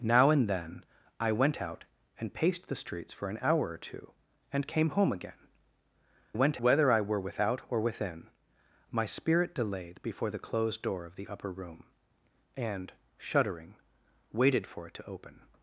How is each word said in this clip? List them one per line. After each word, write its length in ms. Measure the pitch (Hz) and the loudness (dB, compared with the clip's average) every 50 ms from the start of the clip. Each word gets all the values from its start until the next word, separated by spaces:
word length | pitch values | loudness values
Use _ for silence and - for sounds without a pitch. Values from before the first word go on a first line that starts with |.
| 120 | 2
Now 280 | 110 120 123 131 147 | 6 6 8 8 8
and 180 | 156 147 120 101 | 6 4 4 2
then 340 | 98 90 85 82 90 98 - _ _ _ _ _ _ _ | 0 -2 -2 -6 -10 -12 -14 _ _ _ _ _ _ _
I 120 | 117 113 | 0 0
went 300 | 110 110 131 151 151 - | 2 4 2 2 2 -2
out 240 | 95 82 82 - - _ _ _ _ _ _ | -4 -6 -6 -10 -14 _ _ _ _ _ _
and 160 | - 123 104 - | -6 -6 -6 -2
paced 340 | - 156 180 170 - - | 0 0 0 0 -2 -6
the 80 | - 131 | -8 -8
streets 380 | - - - - 85 85 - - | -6 -6 -6 -8 -8 -8 -10 -8
for 160 | - 101 95 | -6 -6 -6
an 80 | 101 113 | -4 -2
hour 300 | 127 135 165 160 117 85 | 0 2 2 2 2 -2
or 80 | 82 | -4
two 360 | 82 - - - - - - _ _ _ _ _ _ _ _ | -8 -10 -12 -12 -12 -14 -16 _ _ _ _ _ _ _ _
and 140 | - 139 143 | -4 -4 -4
came 240 | - - 160 156 156 | -2 0 0 0 2
home 220 | - 196 202 147 | 2 2 2 2
again; 360 | 104 90 - 92 - _ - _ _ _ _ _ _ _ _ _ _ _ _ _ _ _ _ _ | 0 -2 -6 -12 -12 _ -20 _ _ _ _ _ _ _ _ _ _ _ _ _ _ _ _ _
went 300 | - 110 131 151 151 - | 0 2 2 2 2 2
whether 320 | 117 120 131 151 151 135 | 4 4 6 6 6 6
I 80 | 117 110 | 4 4
were 200 | 104 98 107 101 | 4 2 0 0
without 400 | 92 95 - - 104 104 120 131 - - | 0 -4 0 0 2 2 2 -2 -4 -2
or 100 | 123 113 | -2 0
within, 480 | 107 117 107 - 107 92 82 82 - - _ _ _ _ _ _ _ _ _ _ _ _ | 0 0 0 -2 -4 -4 -4 -8 -14 -18 _ _ _ _ _ _ _ _ _ _ _ _
my 140 | - 113 113 | -2 -2 0
spirit 480 | 107 - - - 165 160 170 175 170 - | 0 -2 -2 2 2 2 2 2 0 -2
delayed 480 | - 117 104 98 95 87 87 90 - | -4 -2 -2 -2 -6 -8 -10 -14 -8
before 280 | - 117 101 - 120 107 | -8 -8 -4 -2 -4 -4
the 80 | 101 | -4
closed 440 | 101 - - - 113 113 113 104 - | -6 -6 -4 -2 0 0 0 -2 -4
door 240 | - 113 98 90 85 | -4 -4 -4 -4 -6
of 100 | 85 90 | -10 -12
the 100 | - 101 | -12 -10
upper 220 | 98 104 95 - 98 | -10 -10 -8 -6 -8
room, 360 | 90 95 90 85 82 71 - _ _ _ _ _ _ _ _ _ _ _ _ _ _ | -6 -6 -10 -10 -12 -14 -18 _ _ _ _ _ _ _ _ _ _ _ _ _ _
and, 380 | 131 120 110 101 95 92 - - _ _ _ _ | -6 -4 -4 -4 -6 -8 -10 -12 _ _ _ _
shuddering, 600 | _ - - - 143 123 107 87 82 80 87 104 _ _ _ _ _ _ _ _ _ _ _ | _ -12 0 2 2 2 2 -2 -6 -10 -16 -20 _ _ _ _ _ _ _ _ _ _ _
waited 380 | - 110 127 139 127 113 95 | 0 4 4 4 4 2 -2
for 200 | - - - 85 | -2 -12 -12 -12
it 60 | 82 _ | -10 _
to 100 | - - | -12 -10
open. 380 | - 98 90 - 73 71 - - _ _ _ | -10 -10 -10 -12 -16 -20 -20 -20 _ _ _